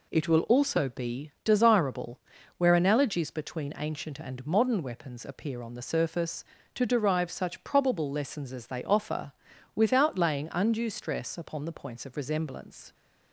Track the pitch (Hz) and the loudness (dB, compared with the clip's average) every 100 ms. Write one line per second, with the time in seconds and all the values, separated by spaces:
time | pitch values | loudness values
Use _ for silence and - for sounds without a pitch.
0 | _ 156 165 160 - 262 285 - 135 - | _ -2 4 2 6 4 4 0 -2 -2
1 | 123 123 151 _ - 208 233 208 143 123 | -4 -4 -8 _ 2 6 6 6 2 -4
2 | 123 123 _ - - _ 175 175 185 226 | -8 -10 _ -20 -20 _ 4 6 6 4
3 | 269 180 156 - - 165 143 151 151 151 | 2 0 -4 -6 -6 -6 -6 -6 -6 -6
4 | - 143 - 127 120 185 254 214 135 117 | -8 -8 -8 -8 0 2 2 0 -2 -8
5 | 131 123 - - 151 123 117 120 - 160 | -10 -10 -12 -8 -6 -6 -8 -10 -2 0
6 | 165 175 165 - - _ _ - 247 240 | 2 0 -4 -6 -16 _ _ -4 0 2
7 | 208 180 175 - 180 - - 277 262 180 | 2 2 -2 -2 -6 -6 2 2 2 0
8 | 143 143 139 - 135 127 - 127 - 208 | -2 -2 -4 -8 -8 -10 -8 -8 2 2
9 | - - 143 _ _ - _ - 220 254 | 2 -6 -6 _ _ -20 _ 0 2 4
10 | 302 196 170 143 151 175 220 220 233 - | 2 2 2 2 -2 0 0 0 -2 -6
11 | - 127 127 - 156 151 151 - 127 117 | -6 -6 -6 -10 -8 -6 -6 -8 -12 -10
12 | 131 147 131 151 156 131 - - - _ | -8 -6 -2 -2 -2 -6 -12 -18 -20 _
13 | _ _ _ | _ _ _